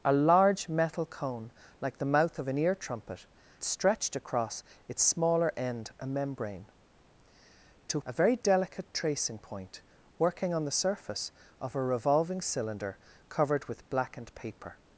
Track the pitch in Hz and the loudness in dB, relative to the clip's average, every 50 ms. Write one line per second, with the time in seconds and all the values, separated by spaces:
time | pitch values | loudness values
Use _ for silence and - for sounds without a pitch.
0 | _ 143 139 143 147 156 170 185 196 202 202 190 - - 160 165 160 160 - - | _ 4 4 6 6 6 8 8 8 6 4 2 -4 -2 0 0 0 0 0 -4
1 | 160 - - - 151 135 123 113 113 113 _ - - - - _ 135 135 - _ | -6 -6 -6 -6 -6 -4 -4 -6 -10 -12 _ -20 -20 -20 -12 _ -6 -6 -4 _
2 | 143 139 143 147 160 165 - - 135 135 131 143 156 175 196 190 - - 127 110 | 0 2 4 4 4 2 0 -6 -6 -2 -2 2 2 0 0 -2 -4 -8 -8 -8
3 | - - 95 - - _ - _ - - - _ - - - - - 190 220 - | -8 -10 -12 -12 -12 _ -20 _ -20 -20 -16 _ -8 -8 -6 2 2 2 2 2
4 | - - - 135 - - - 120 113 104 - - - - - - _ - - - | -4 -6 -6 -8 -6 -2 0 0 0 -2 -6 -12 -14 -18 -20 -20 _ -8 -2 0
5 | - - - 170 165 170 165 165 170 160 - - 127 127 120 117 110 - - - | 2 2 2 2 2 2 4 4 2 0 0 -2 -4 -4 -4 -6 -8 -10 -12 -10
6 | - 135 135 139 139 139 135 - 117 104 101 87 104 - _ _ _ _ _ _ | -6 -4 -2 -2 -2 -4 -4 -6 -6 -6 -6 -10 -14 -18 _ _ _ _ _ _
7 | _ _ _ _ _ _ _ - - - - - - - - _ _ - - 151 | _ _ _ _ _ _ _ -20 -20 -20 -20 -20 -20 -20 -20 _ _ -6 -6 -6
8 | - - 120 - 165 214 254 226 - 202 190 185 185 - - - 180 _ - - | -4 -4 0 2 4 4 4 2 4 4 4 4 2 -2 -6 -12 -12 _ -8 -4
9 | - 156 147 - - - 113 107 - - 110 98 95 95 - - _ _ _ _ | -2 -2 -2 -2 -4 -6 -6 -10 -12 -10 -10 -10 -10 -12 -16 -20 _ _ _ _
10 | - - _ _ 160 175 175 - 196 180 175 160 156 143 - - - 185 202 - | -20 -20 _ _ 0 0 2 0 -2 0 0 0 -2 0 -2 0 0 0 -2 -2
11 | - - - - - - _ - - - _ _ - 131 - 135 131 127 127 117 | -8 -8 -8 -8 -8 -10 _ -18 -20 -20 _ _ -10 -4 -2 -2 0 0 0 2
12 | - 143 143 156 170 170 185 185 - - - 143 110 110 107 101 107 98 95 - | 4 4 4 4 4 0 -4 -6 -4 -4 -4 -2 -4 -4 -4 -6 -6 -8 -8 -10
13 | - - - - _ _ - - 151 135 147 139 - - 113 - - _ 139 131 | -20 -20 -20 -20 _ _ 0 0 2 2 2 -2 0 -6 -10 -10 -8 _ -2 -2
14 | 127 - - 135 117 - _ - - 113 - - - 90 - - _ _ _ | -2 -2 -6 -14 -14 -14 _ -10 -10 -10 -10 -10 -16 -16 -16 -16 _ _ _